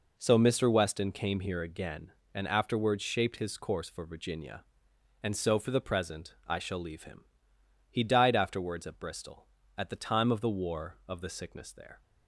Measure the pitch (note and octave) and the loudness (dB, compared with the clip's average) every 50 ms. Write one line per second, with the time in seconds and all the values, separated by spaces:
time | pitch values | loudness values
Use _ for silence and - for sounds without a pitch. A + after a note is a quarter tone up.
0 | _ _ _ _ - - A#2+ A2+ A#2 A#2+ A#2+ - B2+ B2 A2 A2 G#2 F#2+ - - | _ _ _ _ 6 6 8 10 8 6 6 6 4 6 6 6 4 4 2 -2
1 | G2+ G2 F#2+ - - G2 G2 G2 F#2 G2 F2+ E2+ E2+ E2+ E2 - F#2+ E2+ D#2 - | -4 -4 -2 -2 -2 -2 -2 -2 -2 -4 -4 -4 -6 -6 -6 -6 -6 -6 -6 -8
2 | - - _ _ _ _ _ G2 G2 - G#2 G#2+ G#2+ - A#2+ A2 G#2+ G#2+ G#2 G2+ | -12 -18 _ _ _ _ _ -8 -4 0 0 0 0 0 -2 0 2 0 0 0
3 | - - - A#2+ A#2 A#2+ - - A2+ G2+ - - - - G2+ E2+ D#2+ - - - | -2 -4 0 0 0 -2 -2 -6 -8 -8 -8 -8 -4 -4 -4 -4 -4 -8 -12 -12
4 | E2+ E2 E2 D#2 - F#2+ E2 D#2+ D2 C2+ - G2+ _ _ _ _ _ _ _ _ | -12 -10 -12 -10 -8 -8 -8 -8 -8 -12 -14 -16 _ _ _ _ _ _ _ _
5 | _ _ _ _ - G#2 G2+ - - A#2 G#2+ G#2+ - - B2+ C3 - - A2 F#2+ | _ _ _ _ -6 -4 -4 0 2 4 2 2 2 0 -2 -2 -2 0 -2 -2
6 | F2+ E2 D#2+ D#2+ E2+ - - _ _ - E2+ E2+ - - G2 F2+ F2 E2 D#2 D2 | -2 -4 -8 -12 -12 -16 -20 _ _ -6 -6 -4 -4 -6 -6 -6 -6 -8 -10 -12
7 | - - G#1+ - - _ _ _ _ _ _ _ _ _ _ _ _ _ _ B2 | -14 -18 -18 -20 -20 _ _ _ _ _ _ _ _ _ _ _ _ _ _ -2
8 | A#2 G#2 B2+ B2 B2 B2+ A#2+ G#2+ F#2+ - - G2 F2+ F2+ E2+ E2+ - E2 D#2+ _ | 2 4 6 6 8 8 6 4 2 2 -2 -4 -4 -4 -6 -6 -8 -12 -12 _
9 | - E2 E2 - - - C#2+ - _ _ _ _ _ _ _ - G2 - A2 - | -10 -10 -10 -10 -14 -14 -18 -18 _ _ _ _ _ _ _ -8 -6 -6 -6 -10
10 | - - A2+ A2 A#2 A#2+ A#2+ G#2 A2+ A#2 G#2 F#2 F2+ E2+ E2 D#2 D#2+ E2 - _ | -4 0 2 4 4 4 2 2 0 0 0 0 -2 -2 -2 -4 -6 -10 -14 _
11 | _ - F#2 E2+ E2+ F2 - - F2+ - _ - - - - - - - - - | _ -10 -8 -8 -8 -10 -8 -8 -10 -10 _ -14 -16 -16 -16 -18 -20 -20 -20 -20
12 | _ _ _ _ _ | _ _ _ _ _